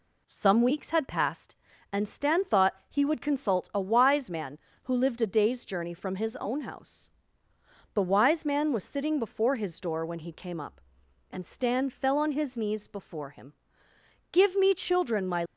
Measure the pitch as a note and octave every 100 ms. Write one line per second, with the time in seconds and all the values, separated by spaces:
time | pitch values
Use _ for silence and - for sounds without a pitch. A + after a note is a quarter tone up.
0 | _ _ _ - G3 A3 A#3+ D4 - E4
1 | C4+ E3+ D3 F3 - - _ _ _ G3+
2 | G#3 - C#4+ E4+ G4 G3+ F#3+ - _ -
3 | C#4+ D#4 - C#4 - F#3 - G3+ F#3+ A3+
4 | C4 C#4+ A#3+ E3+ C#3+ D3 _ _ - B3+
5 | C4 A#3 G#3+ A3 G#3 B3+ - F#3 E3+ F3
6 | F#3+ F#3+ A3+ G#3+ G3 C#4+ A3+ - - -
7 | - _ _ _ _ _ _ - _ -
8 | F#3 G3 B3 E4 D4 C#4+ D4+ A#3+ - C#4+
9 | D4+ D#4 - - A3+ B3+ G3 - F3 D#3+
10 | E3 E3+ E3 D#3+ F3+ E3+ C3+ - _ _
11 | _ _ _ F#3+ F3+ - A#3+ B3 C4+ -
12 | C4 C#4+ D4+ C#4 C#4+ A#3+ G#3+ G#3+ - G3+
13 | - D#3+ C#3 C3+ B2 _ _ _ _ _
14 | _ _ _ E4+ G4 F#4+ F#4+ F#4 - F4+
15 | C4+ G#3+ F#3 F3 E3+